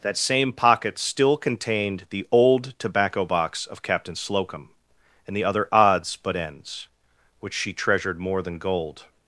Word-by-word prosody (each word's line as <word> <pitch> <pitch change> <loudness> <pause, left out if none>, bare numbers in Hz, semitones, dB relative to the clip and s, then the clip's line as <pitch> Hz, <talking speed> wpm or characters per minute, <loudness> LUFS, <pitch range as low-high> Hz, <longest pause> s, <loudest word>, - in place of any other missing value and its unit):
That 100 - -3
same 130 0 +2
pocket 120 0 +3
still 140 +1 +2
contained 105 -7 -3
the 100 -1 -6
old 130 +2 +5
tobacco 100 -1 0
box 85 -3 -2
of - - -16
Captain - - -3
Slocum 100 -2 -5 0.6
and 100 - -9
the 105 - -1
other 105 +1 0
odds 95 -5 +5
but 95 -1 -4
ends 75 -5 -9 0.5
which - - -9
she - - -3
treasured 95 -3 -1
more 95 +1 -3
than 85 -2 -9
gold. 80 -4 -5
100 Hz, 155 wpm, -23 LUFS, 90-120 Hz, 0.6 s, old